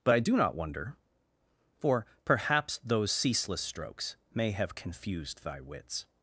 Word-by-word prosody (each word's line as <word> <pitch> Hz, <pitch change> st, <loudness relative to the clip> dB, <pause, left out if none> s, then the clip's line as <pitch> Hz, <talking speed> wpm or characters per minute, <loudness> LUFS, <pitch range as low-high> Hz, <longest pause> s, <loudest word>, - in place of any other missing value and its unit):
But 120 Hz, -2 st, +8 dB
I 120 Hz, -, +8 dB
do 115 Hz, -, +4 dB
not -, -, +4 dB
wonder, 80 Hz, -3 st, -6 dB, 0.8 s
for -, -, +3 dB, 0.2 s
perhaps 150 Hz, 0 st, +4 dB
those 110 Hz, -5 st, +1 dB
ceaseless 120 Hz, +4 st, +3 dB
strokes -, -, -5 dB, 0.2 s
may 115 Hz, -1 st, +1 dB
have 100 Hz, -3 st, -2 dB
confused 85 Hz, -3 st, -7 dB
thy 70 Hz, -, -7 dB
wits." 65 Hz, -, -7 dB
105 Hz, 145 wpm, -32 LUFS, 85-120 Hz, 0.8 s, But